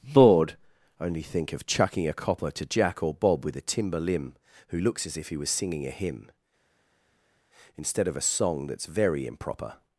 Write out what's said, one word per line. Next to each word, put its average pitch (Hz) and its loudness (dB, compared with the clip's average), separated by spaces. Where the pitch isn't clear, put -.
Bored! 120 8
only 82 -4
think 80 -4
of 71 -10
chucking 92 0
a 73 -2
copper 85 -4
To - -8
Jack 98 0
or 80 -2
Bob 82 2
with - -4
a - -8
timber 95 -4
limb, 80 -4
Who 85 -4
looks 95 0
as 78 -12
if 78 -10
he 82 -6
was 71 -6
singing 80 -4
a 67 -6
hymn, 67 -8
Instead 87 -2
of 73 -4
a 69 -6
song 78 0
that's - -10
very 80 0
improper! - -10